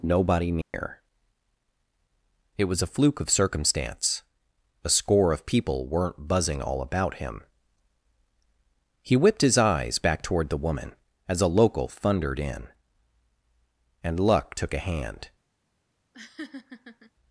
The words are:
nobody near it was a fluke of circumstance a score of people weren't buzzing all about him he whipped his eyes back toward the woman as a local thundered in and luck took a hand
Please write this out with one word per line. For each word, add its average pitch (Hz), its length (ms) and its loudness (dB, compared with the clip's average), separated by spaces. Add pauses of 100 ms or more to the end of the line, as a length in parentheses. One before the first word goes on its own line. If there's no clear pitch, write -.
nobody 87 500 2
near - 480 -6 (1600)
it 101 80 2
was 90 160 -2
a 92 60 0
fluke 143 320 2
of - 100 -4
circumstance - 960 0 (600)
a - 60 -6
score - 420 4
of - 140 -2
people 67 420 -2
weren't 80 400 -4
buzzing 82 340 0
all 65 200 -4
about 87 340 -4
him 57 260 -10 (1600)
he - 120 4
whipped 180 260 4
his 131 160 4
eyes 82 420 2
back 80 220 0
toward 82 280 -2
the 78 80 -2
woman 73 380 -4 (320)
as 92 140 -2
a 95 60 4
local 87 400 2
thundered 78 520 -2
in 65 280 -8 (1400)
and 85 160 -2
luck 98 380 2
took - 200 -6
a 69 40 -4
hand 71 520 -6 (2000)